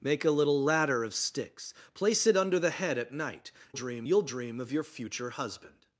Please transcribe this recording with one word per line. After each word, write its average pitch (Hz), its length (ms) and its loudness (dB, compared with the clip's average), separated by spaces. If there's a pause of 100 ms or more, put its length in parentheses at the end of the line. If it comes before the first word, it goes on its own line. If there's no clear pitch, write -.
Make 147 240 0
a 160 60 6
little 147 300 4
ladder 143 420 2
of 110 100 -6
sticks, - 600 -6 (200)
place 214 320 0
it 220 100 6
under 190 240 4
the 165 120 2
head 160 260 -2
at 120 160 -4
night, 139 380 -8 (200)
dream 120 380 -8
you'll 196 140 4
dream 123 380 -6
of 123 120 -6
your 151 120 0
future 123 480 -8
husband. - 540 -8 (140)